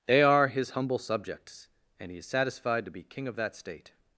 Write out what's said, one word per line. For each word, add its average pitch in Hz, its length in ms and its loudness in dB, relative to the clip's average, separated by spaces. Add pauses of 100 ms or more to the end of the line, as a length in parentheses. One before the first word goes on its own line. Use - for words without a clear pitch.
They 131 140 6
are 143 260 6
his 127 240 -4
humble 131 260 -2
subjects, - 680 -6 (320)
and 90 120 -10
he 90 80 -10
is 85 80 -16
satisfied 120 580 -2
to 92 60 -10
be 92 120 -14
king 135 240 -12
of 113 80 -8
that 107 200 -6
state. - 380 -14 (260)